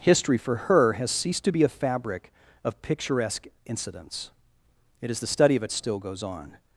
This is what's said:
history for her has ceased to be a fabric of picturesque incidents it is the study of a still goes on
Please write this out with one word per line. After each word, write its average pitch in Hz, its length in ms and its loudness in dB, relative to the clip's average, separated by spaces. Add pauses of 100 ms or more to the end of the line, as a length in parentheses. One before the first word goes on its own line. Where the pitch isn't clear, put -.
history 156 380 4
for 123 160 -2
her 120 380 4
has 117 180 -4
ceased - 320 -4
to 196 80 2
be 165 120 2
a 143 60 6
fabric 123 640 -4 (320)
of 113 160 -4
picturesque 127 680 -4 (180)
incidents 90 640 -10 (720)
it 120 80 -6
is 113 100 -4
the 113 80 -6
study 143 300 4
of 107 40 0
a 107 80 -6
still 104 300 -4
goes 95 240 -10
on 85 340 -12 (180)